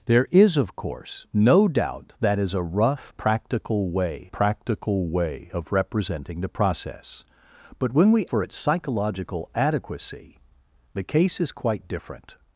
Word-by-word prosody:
There 120 +2 +5
is, 190 -2 +8
of 130 -9 0
course, - - -9
no 130 - +6
doubt 140 -10 -3
that 105 -3 +2
is 100 -1 -1
a 90 - 0
rough 110 - -1
practical 110 -3 -1
way 90 0 -3
practical 105 -3 -1
way 85 0 -3
of 85 -3 -6
representing 90 - -2
the 95 - -4
process. - - -3 0.5
But 125 -2 -2
when 175 +9 +7
we 225 -4 +4
for - - 0
its - - -6
psychological 105 - -2
adequacy, - - -3 0.5
the 95 -1 -4
case 170 - +1
is 170 -5 -1
quite 110 -4 -3
different. - - -10
105 Hz, 145 wpm, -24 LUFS, 95-135 Hz, 0.5 s, is